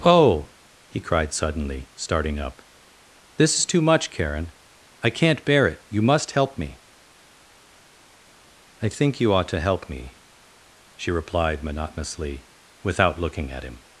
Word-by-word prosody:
"Oh!" 170 - +7 0.4
he - - -7
cried 80 -3 -1
suddenly, 70 -5 -4
starting 75 -2 -2
up, 65 -2 -9 0.7
"this 155 +1 +5
is 155 - +5
too 170 +2 +2
much, 160 0 +4
Karen! 80 - -5 0.5
I 115 - +5
can't 155 +7 +2
bear 145 -2 +6
it; - - -6
you 105 0 -1
must 145 +7 +3
help 135 0 +1
me!" 70 -4 -9 2.0
"I 110 - 0
think 140 +4 0
you 115 -4 +3
ought 95 -3 +3
to - - -2
help - - -1
me," 65 +1 -13 0.8
she - - -4
replied 80 -2 -2
monotonously, 75 -1 -8 0.4
without - - +2
looking 65 - -5
at 65 -1 -10
him. 65 -2 -15
85 Hz, 140 wpm, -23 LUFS, -, 2.0 s, Oh